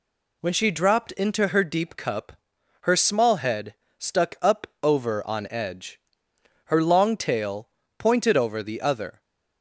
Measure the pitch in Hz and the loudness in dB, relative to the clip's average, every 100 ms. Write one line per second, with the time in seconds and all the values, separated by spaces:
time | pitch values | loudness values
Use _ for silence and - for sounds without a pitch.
0 | _ _ _ _ 170 180 220 156 190 226 | _ _ _ _ -4 0 -2 0 0 0
1 | - - 202 208 202 196 170 160 165 - | -2 -4 -2 0 2 2 0 -4 -6 -6
2 | - 107 - - _ _ _ _ - 180 | -6 -6 -10 -20 _ _ _ _ 0 2
3 | - 208 240 185 131 107 104 _ _ _ | 2 2 2 2 0 -4 -8 _ _ _
4 | - 185 170 - 185 208 - _ 151 143 | -4 0 0 2 2 2 -6 _ 0 2
5 | 120 104 - 107 101 117 101 92 - - | 0 -4 -4 -6 -6 -6 -6 -8 -16 -18
6 | _ _ _ _ _ _ _ 160 160 175 | _ _ _ _ _ _ _ 0 4 4
7 | 208 220 - 117 104 101 - _ _ _ | 4 0 -2 0 -2 -6 -12 _ _ _
8 | 220 247 233 160 117 107 104 110 143 120 | 0 2 2 2 0 -4 -6 -4 -2 -2
9 | 92 _ _ _ _ _ | -6 _ _ _ _ _